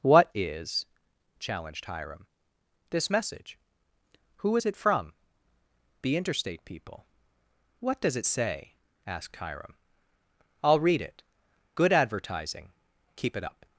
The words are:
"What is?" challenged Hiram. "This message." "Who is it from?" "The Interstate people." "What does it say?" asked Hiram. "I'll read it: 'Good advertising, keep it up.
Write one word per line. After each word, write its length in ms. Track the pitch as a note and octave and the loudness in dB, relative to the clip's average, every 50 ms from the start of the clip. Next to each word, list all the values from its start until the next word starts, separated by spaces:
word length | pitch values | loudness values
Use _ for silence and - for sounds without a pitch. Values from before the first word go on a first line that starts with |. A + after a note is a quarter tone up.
"What 300 | - C3+ D3 E3+ F3+ - _ | 6 10 8 8 8 6 _
is?" 540 | G#2+ F#2 D#2 D2 D#2+ E2 - - - - _ _ _ _ _ _ _ _ _ _ | -4 -4 -4 -4 -8 -10 -6 -6 -8 -8 _ _ _ _ _ _ _ _ _ _
challenged 480 | _ - - A2 F2 E2 D#2 D#2 - - | _ -8 -6 -6 -6 -6 -10 -12 -12 -10
Hiram. 400 | - F2+ D#2+ D2+ D2+ D2 - - _ _ _ _ _ _ _ _ _ _ _ _ _ | -8 -8 -8 -8 -10 -12 -16 -18 _ _ _ _ _ _ _ _ _ _ _ _ _
"This 200 | - E3+ - - | -2 -2 0 0
message." 500 | G3 A3 G#3+ - - - - - - _ _ _ _ _ _ _ _ _ _ _ _ _ _ _ _ | 0 0 0 -2 -12 -12 -16 -20 -20 _ _ _ _ _ _ _ _ _ _ _ _ _ _ _ _
"Who 200 | - - G3+ A3+ | -4 -2 0 0
is 100 | A#3 A3+ | 2 0
it 120 | G#3+ G3+ | -2 -4
from?" 360 | - - G#3 G3 C3 E2+ D2+ _ _ _ _ _ _ _ _ _ _ _ _ _ _ _ _ _ _ - | 0 2 2 2 2 -2 -6 _ _ _ _ _ _ _ _ _ _ _ _ _ _ _ _ _ _ -2
"The 120 | C3 C#3 | -2 -2
Interstate 480 | E3+ F#3 F3+ D3 - - - E2+ - _ | 0 -2 -2 -4 -4 -6 -6 -10 -10 _
people." 420 | - F#2 D#2 _ - - - - _ _ _ _ _ _ _ _ _ _ _ _ _ _ _ | -16 -16 -14 _ -18 -20 -20 -20 _ _ _ _ _ _ _ _ _ _ _ _ _ _ _
"What 200 | A#3+ B3+ C4+ _ | -4 -4 -2 _
does 140 | - E3 B2 | 0 0 0
it 120 | B2 G#2+ | 0 -2
say?" 500 | - - B2+ A#2 G#2 D#2 D2 - - _ _ _ _ _ _ _ | -2 0 0 0 -2 -2 -6 -10 -18 _ _ _ _ _ _ _
asked 280 | G2+ F2+ E2 - - - | -10 -8 -8 -10 -12 -12
Hiram. 380 | - F2+ E2 C#2+ C#2+ - - - _ _ _ _ _ _ _ _ _ _ _ _ _ _ _ _ _ | -10 -8 -8 -8 -10 -12 -16 -20 _ _ _ _ _ _ _ _ _ _ _ _ _ _ _ _ _
"I'll 160 | - D3 D#3 D3+ | 4 6 6 6
read 220 | D#3 F3 F3 D3 | 6 4 2 2
it: 220 | E2+ - _ - _ _ _ _ _ _ _ _ _ _ _ | -2 -8 _ -20 _ _ _ _ _ _ _ _ _ _ _
'Good 180 | - E3 F3+ | 2 4 6
advertising, 800 | F#3+ D#3+ C3+ A2+ A2 F#2+ - - F#2 D#2+ D#2 - - E2+ E2 F2+ _ _ _ _ _ _ _ _ _ | 6 6 4 4 0 -6 -4 -4 -6 -6 -6 -8 -10 -12 -14 -18 _ _ _ _ _ _ _ _ _
keep 200 | - - B2 - | -4 -4 -4 -4
it 100 | G#2 | -4
up. 220 | F2+ D2 - _ - _ _ | -8 -8 -12 _ -20 _ _